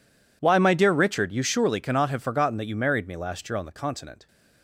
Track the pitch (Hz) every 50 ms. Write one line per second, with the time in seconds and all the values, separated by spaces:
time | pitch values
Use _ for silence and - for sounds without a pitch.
0 | _ _ _ _ _ _ _ _ - 160 185 190 185 185 185 160 196 202 175 143
1 | 180 196 - - 104 87 95 120 131 - - 240 233 175 110 98 - - 127 135
2 | 147 139 139 120 - 131 117 143 147 135 113 107 110 107 107 104 120 143 143 117
3 | 90 92 90 82 87 90 90 - - - 120 104 87 78 - - - 147 127 -
4 | - 76 60 _ _ _ _ _ _ _ _ _